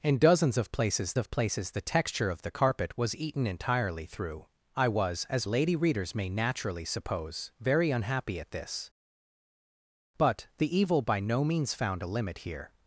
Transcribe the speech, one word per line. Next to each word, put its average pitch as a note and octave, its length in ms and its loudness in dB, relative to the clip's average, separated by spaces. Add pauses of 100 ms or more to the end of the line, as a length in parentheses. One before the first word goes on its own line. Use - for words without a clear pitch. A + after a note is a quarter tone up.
In C#3+ 140 4
dozens D#3 400 6
of A#2 140 -2
places G#2 460 0
of A#2 140 -2
places G#2+ 400 -2
the - 180 -6
texture B2+ 420 0
of E2+ 120 -6
the E2+ 80 -6
carpet - 480 0
was A#2+ 180 0
eaten C#3+ 300 -2
entirely F#2+ 600 -2
through. D#2 420 -8 (280)
I C3 120 2
was, G2 420 0
as B2+ 180 -2
lady C#3+ 320 0
readers C#3+ 380 0
may G2 160 -2
naturally G2+ 560 -2
suppose, - 760 -6
very D3+ 300 2
unhappy A#2+ 500 -2
at D2+ 120 -12
this. - 400 -8 (1300)
But, C3+ 300 2 (120)
the D#3 180 2
evil F3 240 4
by G#2+ 180 0
no A#2 240 0
means D#3 300 0
found F#2+ 300 -2
a F2+ 40 -6
limit G2 320 -4
here. D#2 340 -10 (140)